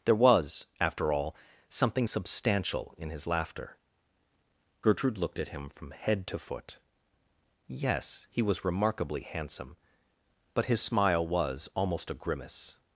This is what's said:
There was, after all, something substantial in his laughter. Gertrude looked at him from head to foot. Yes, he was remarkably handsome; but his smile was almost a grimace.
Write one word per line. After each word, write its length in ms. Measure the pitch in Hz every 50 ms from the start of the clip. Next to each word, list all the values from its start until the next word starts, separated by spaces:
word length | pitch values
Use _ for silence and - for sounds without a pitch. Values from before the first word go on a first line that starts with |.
| _
There 100 | - 110
was, 500 | 107 120 127 117 90 78 69 - - - _ _ _
after 340 | 87 80 - - 82 78 73
all, 220 | 71 71 78 - - - - - _ _ _
something 380 | - - 131 117 - 131 123
substantial 880 | 110 - 107 92 - - - - 117 101 101 90 - - 65 55 - -
in 120 | - 82 78
his 160 | 78 76 -
laughter. 500 | 85 85 82 80 - - - - - - _ _ _ _ _ _ _ _ _ _ _ _ _ _ _ _ _ _ _ _ _
Gertrude 360 | - 110 101 - - 131 110
looked 200 | 98 87 80 -
at 120 | - 78 -
him 200 | - 76 - 107
from 220 | - - - 69
head 340 | - - - - 110 98 92
to 100 | - -
foot. 400 | 82 - - - 60 - - - _ _ _ _ _ _ _ _ _ _ _ _ _ _ _ _ _ _
Yes, 580 | - 127 131 143 131 90 - - - - - - _
he 120 | _ 123
was 220 | 113 104 95 - -
remarkably 580 | 92 87 95 104 110 107 - 87 73 76 69
handsome; 540 | - - - 85 78 71 - - 73 67 78 _ _ _ _ _ _ _ _ _ _ _ _ _ _ _ _
but 120 | 123 120
his 160 | - 120 110
smile 480 | - - 117 104 101 98 87 82 85
was 420 | 82 87 87 82 69 67 73 - - _
almost 360 | 95 98 95 87 80 - -
a 40 | 76
grimace. 640 | 69 - 85 78 69 65 - - - - - - _ _ _ _